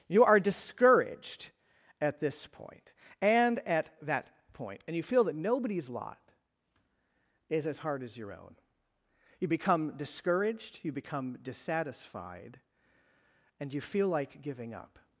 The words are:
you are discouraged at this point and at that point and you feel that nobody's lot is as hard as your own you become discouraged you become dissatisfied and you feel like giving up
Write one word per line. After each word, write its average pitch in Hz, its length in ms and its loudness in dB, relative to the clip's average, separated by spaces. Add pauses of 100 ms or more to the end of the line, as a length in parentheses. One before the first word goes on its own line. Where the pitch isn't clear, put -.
you 202 160 8
are 214 160 8
discouraged - 1120 2 (480)
at 147 200 0
this - 280 -4
point - 460 -20 (280)
and 233 380 4
at - 420 -2
that 143 300 -4 (220)
point 101 340 -10
and 160 80 -6
you 170 80 -2
feel 247 220 4
that 156 100 -2
nobody's 196 540 -2
lot 110 300 -10 (1300)
is 160 180 -2
as 147 120 -6
hard 143 240 -4
as 113 140 -12
your 104 140 -10
own 90 240 -16 (840)
you 185 80 -2
become 156 500 0
discouraged 185 840 -2
you 160 80 -4
become 131 500 -6
dissatisfied 120 1200 -8 (1000)
and 143 140 -6
you 143 80 -4
feel 196 260 0
like 151 340 -2
giving 120 320 -8
up - 280 -16 (180)